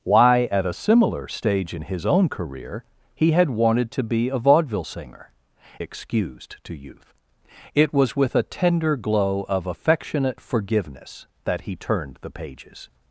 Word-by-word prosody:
Why, 125 Hz, +3 st, +5 dB
at 100 Hz, -1 st, 0 dB
a 90 Hz, -, -2 dB
similar 230 Hz, -, +2 dB
stage 95 Hz, -6 st, -2 dB
in 80 Hz, -, -7 dB
his 90 Hz, +2 st, -7 dB
own 180 Hz, -, +3 dB
career 70 Hz, -7 st, -9 dB, 0.3 s
he 160 Hz, +1 st, +2 dB
had 175 Hz, -1 st, +4 dB
wanted 115 Hz, 0 st, +1 dB
to 130 Hz, -, -3 dB
be 115 Hz, +2 st, -1 dB
a 135 Hz, -, -2 dB
vaudeville 140 Hz, -2 st, +3 dB
singer. -, -, -13 dB, 0.5 s
Excused -, -, -6 dB
to 85 Hz, -, -10 dB
Youth. 70 Hz, -3 st, -17 dB, 0.6 s
It 150 Hz, 0 st, +4 dB
was 135 Hz, -2 st, +2 dB
with 135 Hz, -3 st, +1 dB
a -, -, +4 dB
tender 170 Hz, -4 st, 0 dB
glow 100 Hz, -4 st, -1 dB
of 95 Hz, -2 st, -2 dB
affectionate 135 Hz, -, -1 dB
forgiveness 105 Hz, -, -4 dB, 0.2 s
that -, -, -3 dB
he -, -, -8 dB
turned 65 Hz, -3 st, -4 dB
the -, -, -10 dB
pages. -, -, -14 dB
115 Hz, 155 wpm, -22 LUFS, 95-140 Hz, 0.6 s, Why